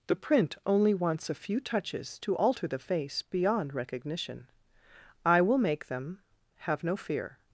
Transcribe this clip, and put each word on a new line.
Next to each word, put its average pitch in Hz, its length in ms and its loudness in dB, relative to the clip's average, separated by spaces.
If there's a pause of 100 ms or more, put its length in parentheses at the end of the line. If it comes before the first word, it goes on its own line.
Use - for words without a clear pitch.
"The 185 80 2
print 226 400 2 (100)
only 208 280 4
wants 170 360 -2
a 151 60 -2
few 208 240 -4
touches - 600 -6
to 202 160 -2
alter 233 320 2
the 135 120 -4
face 151 440 -4
beyond 180 520 0
recognition. 127 760 -6 (760)
I 175 160 8
will 226 160 4
make 156 300 0
them. 139 320 -6 (380)
Have 151 260 -4
no 170 120 0
fear." - 440 -6 (140)